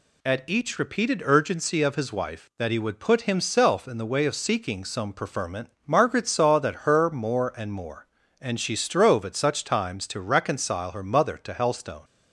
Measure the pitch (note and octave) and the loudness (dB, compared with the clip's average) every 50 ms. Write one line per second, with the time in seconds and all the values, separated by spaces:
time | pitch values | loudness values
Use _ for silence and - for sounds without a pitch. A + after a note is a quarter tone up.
0 | _ _ _ _ _ C3+ C3 C3 C#3 - F#3 A#3 A#3+ - - - C#3 - - - | _ _ _ _ _ 0 0 0 0 -2 -2 -2 -2 -2 -4 -6 -6 -4 -2 -2
1 | A3 A#3+ C4+ F3+ D3 C3+ C#3 D3+ D3+ - F#3 E3 - - - D#3+ D3 C#3+ C3+ D#3 | 0 0 -2 -2 4 6 6 6 6 4 -4 -4 -4 -2 0 2 0 2 0 -2
2 | C#3 A2+ G#2+ G2 E2+ D#2 E2 - - _ _ - A#2 A2+ A2+ A2+ G#2+ A2 G#2 _ | -4 -4 -4 -4 -4 -4 -8 -12 -16 _ _ -4 -2 0 0 0 0 -2 -6 _
3 | - - A#3 A#3 - - G3 F3+ - - - A#3+ B3 F#3+ G#2+ F2+ - C3+ A#2+ A2+ | 2 2 2 2 2 -2 -2 -2 -2 0 2 4 4 4 4 0 -4 -10 -8 -6
4 | A2+ A2 B2+ C#3 D3+ C#3 - - - - A3 A3+ A3+ - G#2+ F#2 G2+ - - B2+ | -4 -2 0 0 0 0 -2 -2 -2 -2 -2 -2 -2 -6 -6 -6 -8 -6 -6 -4
5 | G#2+ G2+ G2 - G#2+ - - G#2+ F#2 E2+ F#2 G#2 - _ _ _ _ C#3+ D#3 F#3 | -4 -6 -6 -8 -10 -6 -4 -6 -4 -4 -6 -10 -10 _ _ _ _ 2 4 4
6 | A#3 B3 - B3 - - - - E3 D3+ D3+ D3+ C3+ A2+ F#2 - - D3+ D3 D#3 | 4 4 2 0 0 0 0 4 4 4 4 4 2 -2 -6 -2 0 2 4 4
7 | E3 E3+ D#3 C3 G#2+ A2 A#2+ B2+ B2+ B2 - A#2 A2 G#2 G2+ G2 F2 D#2 D2 - | 4 2 -2 -4 -2 -2 0 0 -2 -2 -4 -8 -8 -6 -6 -8 -8 -10 -12 -16
8 | - _ _ _ _ _ _ _ - B2+ A#2 A2+ - - A2+ - - - - E3 | -20 _ _ _ _ _ _ _ -6 -6 -4 -4 -2 -4 -2 -4 -4 -2 2 4
9 | G#3 A3+ D3+ A2 F#2+ F#2+ - - - C#3+ D3+ - - - C3 A2 F#2+ F2+ F#2 G2 | 6 6 6 4 2 -4 -4 0 0 0 0 -2 -2 0 0 0 0 -2 -6 -8
10 | - - - G#2+ F2+ G2 C3 D#3+ - - D3 B2+ - - G#2+ F2 F2+ F2+ F#2+ G#2 | -10 -8 -8 -8 -2 2 2 2 2 0 -4 -4 -2 -4 -2 -4 -4 -6 -8 -10
11 | F#2+ F#2+ A2+ C#3+ D#3 B2 E2 D2+ _ - F2+ - B2 A#2+ A#2+ - - - E2 D2+ | -6 2 2 2 2 2 -4 -8 _ -12 -4 -2 0 -2 -2 -4 -10 -12 -14 -14
12 | - _ _ _ _ _ | -18 _ _ _ _ _